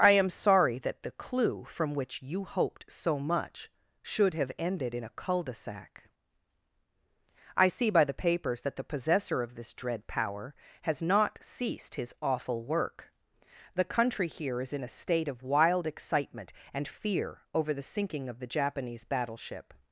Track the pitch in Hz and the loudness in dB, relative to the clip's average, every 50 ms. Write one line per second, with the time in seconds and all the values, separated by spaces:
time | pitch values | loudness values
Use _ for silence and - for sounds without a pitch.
0 | 196 202 202 202 190 185 - - - 208 190 190 165 131 117 131 - - - _ | 8 8 8 8 6 4 2 4 4 6 6 6 6 4 2 -2 -4 -6 -6 _
1 | - 127 - - - - - 254 247 151 110 92 120 - - - 165 147 147 143 | -10 -10 -10 -10 -10 -4 0 0 2 0 0 -2 -10 -14 -4 -4 -2 -2 -2 -4
2 | 131 - - - 131 131 156 196 196 - - 190 156 127 _ - - - - - | -4 -6 -8 -12 -8 -6 -6 -6 -6 -4 0 0 0 0 _ -10 -10 -8 -6 -2
3 | - 170 151 139 139 151 170 156 98 - - - - - _ _ _ _ _ _ | 0 0 0 0 0 0 0 0 -2 -4 -10 -14 -16 -16 _ _ _ _ _ _
4 | - - - - 208 190 156 165 139 131 - - 160 180 196 165 135 120 117 120 | -6 -4 2 4 4 2 4 0 -2 -2 0 -4 -2 -2 -2 -2 -2 -4 -4 -4
5 | 120 113 _ - - - 185 180 165 135 117 - - 120 104 98 98 - _ - | -6 -8 _ -8 -4 -2 -2 0 -2 -4 -4 -4 -4 -4 -6 -8 -12 -16 _ -20
6 | - _ _ _ _ _ _ _ _ _ _ _ _ _ _ _ _ _ _ _ | -20 _ _ _ _ _ _ _ _ _ _ _ _ _ _ _ _ _ _ _
7 | _ _ _ _ _ _ _ _ - - - - 185 185 - - 247 220 175 170 | _ _ _ _ _ _ _ _ -20 -6 2 4 4 4 4 2 2 6 6 6
8 | 151 135 135 - - 175 170 170 - 131 123 - - 139 - - 131 - - 139 | 6 6 2 0 2 2 2 2 0 -2 -2 -2 -4 -6 -4 -4 -6 -4 -4 -2
9 | - 156 170 202 - - 160 131 120 117 123 123 117 - - - - 123 120 110 | 2 2 2 2 2 0 0 -2 -2 -4 -6 -10 -10 -10 -10 -6 -4 -4 -4 -4
10 | - - - 123 117 101 101 101 107 139 - - - - - _ - 170 151 - | -6 -6 -2 -2 -2 -2 -4 -6 -10 -10 -12 -18 -20 -20 -20 _ -4 -4 -2 0
11 | 165 170 190 208 214 - _ - - - - - 247 226 131 - - - - - | 0 2 4 4 2 0 _ -8 -6 -4 -4 -2 -2 -2 -2 -4 -4 -4 -4 -4
12 | 120 - - _ 156 139 127 127 - - 123 117 117 123 156 165 117 - _ - | -4 -6 -6 _ 0 0 0 0 0 -4 -4 -4 -2 -2 0 0 0 -2 _ -12
13 | - _ _ _ _ _ _ _ _ _ - - - - _ 180 180 _ - - | -20 _ _ _ _ _ _ _ _ _ -20 -20 -20 -6 _ -2 -2 _ 2 2
14 | 233 254 240 - 185 160 - - 160 135 123 123 131 131 147 139 131 120 - - | 2 2 2 -2 -4 -4 -4 -6 -4 -2 -2 -2 -2 -2 -4 -4 -4 -4 -4 -4
15 | - - 170 165 160 147 127 117 127 131 139 147 160 170 180 180 165 160 - - | 0 2 2 2 2 -2 -4 -6 -4 0 4 6 6 6 4 2 0 -4 -4 -4
16 | - - 170 147 139 - - 113 95 - - - - - - 139 147 - - - | -2 0 2 0 0 -2 -8 -12 -12 -12 -16 -20 -20 -8 -4 -4 -4 -4 -8 -6
17 | - 214 196 156 101 82 - - _ _ - 165 151 151 147 135 139 - - 208 | -4 -2 0 0 0 -2 -6 -12 _ _ -2 -2 0 0 -2 -2 -2 -2 0 0
18 | 202 185 - 143 135 127 117 120 127 117 - 151 143 143 - 143 131 123 120 113 | -2 -2 -4 -6 -6 -6 -6 -8 -8 -4 -2 0 0 0 -2 -2 -6 -4 -6 -8
19 | - _ 139 127 123 117 113 113 - - 107 87 - _ - - _ _ | -4 _ 0 -2 0 -2 -4 -10 -8 -10 -10 -10 -12 _ -20 -20 _ _